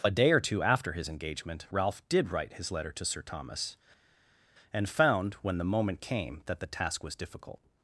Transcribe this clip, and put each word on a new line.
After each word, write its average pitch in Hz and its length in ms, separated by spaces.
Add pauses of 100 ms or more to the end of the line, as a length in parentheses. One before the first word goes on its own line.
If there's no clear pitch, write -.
A 104 60
day 120 220
or 156 80
two 98 240
after 107 300
his 78 140
engagement, 78 600
Ralph 95 400
did 160 220
write 80 220
his - 180
letter 80 220
to - 120
Sir - 160
Thomas, - 560 (960)
and 101 160
found 104 500
when 95 160
the 85 80
moment 101 380
came 82 420
that 90 160
the - 60
task - 360
was 76 140
difficult. - 460 (220)